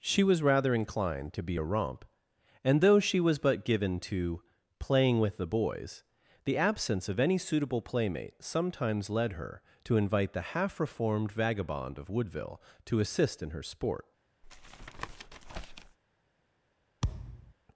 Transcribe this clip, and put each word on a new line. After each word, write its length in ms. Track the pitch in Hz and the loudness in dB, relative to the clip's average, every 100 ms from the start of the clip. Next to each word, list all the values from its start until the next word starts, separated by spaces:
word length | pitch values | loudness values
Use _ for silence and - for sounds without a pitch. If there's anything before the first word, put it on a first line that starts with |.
She 200 | - - | 0 2
was 180 | 196 175 | 4 4
rather 320 | 147 139 135 | 6 4 4
inclined 580 | 117 107 - 92 71 73 | 2 0 0 0 -2 -6
to 100 | - | -6
be 160 | 87 85 | -2 -2
a 60 | |
romp; 420 | 78 107 76 65 - _ _ _ _ _ | 0 0 -2 -6 -16 _ _ _ _ _
and 160 | 131 147 | 2 6
though 220 | 190 208 | 8 6
she 180 | - 185 | 4 2
was 180 | 170 147 | 2 2
but 280 | 143 101 | 2 0
given 340 | 110 107 98 90 - | 2 2 2 -2 -4
to 300 | 95 87 85 _ _ _ _ | -2 -2 -4 _ _ _ _
"playing 400 | - 135 131 117 | 0 4 4 4
with 160 | 107 | 2
the 100 | - | 0
boys," 580 | 87 113 90 50 - - _ _ _ _ | -2 0 -2 -4 -10 -14 _ _ _ _
the 100 | - | -4
absence 540 | 135 180 220 - 98 98 | 0 0 0 -2 -2 -2
of 100 | 98 | 0
any 180 | 147 185 | 2 2
suitable 440 | - 156 143 120 | 0 -2 0 -4
playmate 540 | - 123 107 73 52 _ | -2 -2 0 -2 -8 _
sometimes 680 | - 160 180 - 117 107 101 | -6 -2 -2 -2 -2 -2 -2
led 240 | 107 117 | -2 -2
her 280 | 82 69 - _ _ | -4 -10 -12 _ _
to 120 | - 113 | 2 4
invite 380 | 101 101 98 | 4 2 2
the 180 | 92 - | -2 -4
half 260 | 165 190 - | -4 -4 -2
reformed 520 | 151 - 113 107 107 | -6 -2 0 0 -2
vagabond 680 | 107 113 104 78 71 65 76 | -2 -2 -2 -4 -4 -6 -10
of 140 | 73 | -6
Woodville 500 | 110 107 82 50 - - - | -4 -4 -6 -10 -12 -20 -20
to 140 | - 113 | -2 0
assist 420 | 104 - 147 - | 0 2 0 0
in 80 | 78 | -8
her 140 | 80 | -8
sport. 440 | - - 120 - - _ _ _ - - - - - - - - - - - - - - - _ _ _ _ _ _ _ _ _ _ _ - - - - - _ _ | -12 -6 -4 -4 -10 _ _ _ -20 -20 -20 -18 -18 -12 -12 -12 -20 -20 -14 -12 -12 -18 -20 _ _ _ _ _ _ _ _ _ _ _ -4 -4 -14 -16 -20 _ _